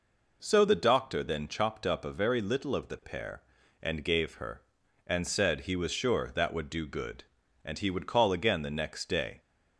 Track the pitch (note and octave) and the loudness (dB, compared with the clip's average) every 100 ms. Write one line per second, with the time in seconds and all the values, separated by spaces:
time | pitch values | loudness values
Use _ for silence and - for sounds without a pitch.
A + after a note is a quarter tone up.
0 | _ _ _ _ - G#3 G#3 G#3 A2+ C3 | _ _ _ _ 4 6 6 6 6 6
1 | - D#2+ C#2+ D2+ D2 - A2 - F#2 D#2+ | 4 -4 -2 -2 -4 -2 -2 0 -2 -2
2 | D2 C#2+ G#2+ B2 G2 C3+ D3 F#2+ C2+ - | -4 -2 0 0 0 -2 0 -4 -4 -12
3 | - C2 G#1+ G1+ _ _ _ _ - D#2 | -10 -10 -8 -12 _ _ _ _ -6 -4
4 | D2 E2 D#2 - A1+ A1 _ _ _ _ | 0 0 0 -6 -12 -12 _ _ _ _
5 | - F2 F2 - F#2+ D2+ F#2+ F#2 E2+ - | -4 -2 -2 0 2 0 -2 -2 -2 -2
6 | B2+ F#2 B1 D2 E2 E2 C#2+ E2 D2+ D2 | 0 0 0 -2 -2 -2 -4 -6 -4 -6
7 | A#1 A1 - _ _ _ - D#2+ G2+ F2+ | -8 -10 -20 _ _ _ -12 -4 -2 -2
8 | - A#2+ G#2+ F2+ A2 F2+ D2 D2+ D2 - | 0 4 4 4 2 0 -2 -4 -4 -6
9 | - F2 A#1 - _ _ _ | -2 -2 -2 -10 _ _ _